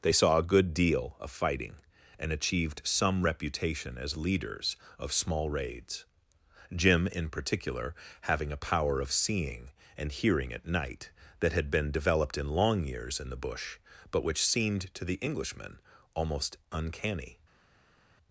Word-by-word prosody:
They - - +4
saw 80 +1 +8
a 80 - +3
good 95 -2 +5
deal 85 0 +2
of - - -10
fighting, - - -2 0.4
and 80 +1 -4
achieved 80 0 0
some 95 -1 +4
reputation 75 -5 -2
as 70 +5 -4
leaders 90 +3 -1 0.2
of - - -7
small 80 0 +3
raids: 75 -5 -5 0.7
Jim, 90 0 +6
in 85 -4 -5
particular, - - -4 0.3
having 75 -1 0
a 70 - -8
power 75 -6 +1
of 70 +1 -3
seeing 70 - +2 0.3
and 75 -1 -5
hearing 65 -3 +1
at 60 - -10
night 80 -7 -4 0.3
that 85 -1 +2
had 80 -5 0
been 75 0 +1
developed - - +2
in 70 -1 -4
long 105 +3 +3
years 65 -3 -3
in 60 - -9
the - - -10
Bush, - - -7 0.3
but - - +1
which - - +2
seemed 100 -5 +3
to 95 - -7
the 90 +1 -2
Englishmen - - -5 0.3
almost 75 -4 -2
uncanny. 80 +5 -5
80 Hz, 150 wpm, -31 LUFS, 75-90 Hz, 0.7 s, saw